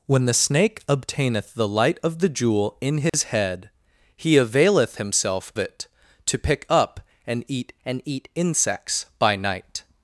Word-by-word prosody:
When 135 -2 +3
the 120 - +2
snake 185 - +4
obtaineth 130 -5 -1
the 115 -2 -1
light 110 - +1
of 165 0 -2
the 195 +2 +3
jewel 110 - 0
in 140 +4 -1
his 155 0 +2
head, 100 -3 -3 0.5
he 160 -3 +4
availeth 140 - +4
himself 100 -2 -1
it - - -6 0.4
to - - +2
pick - - -1
up - - +2 0.3
and 120 0 -4
eat 130 -3 -6
and 125 0 -5
eat 140 -3 -7
insects 170 -1 0
by 105 -3 +4
night. 95 -1 -6
125 Hz, 155 wpm, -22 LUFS, 105-150 Hz, 0.5 s, snake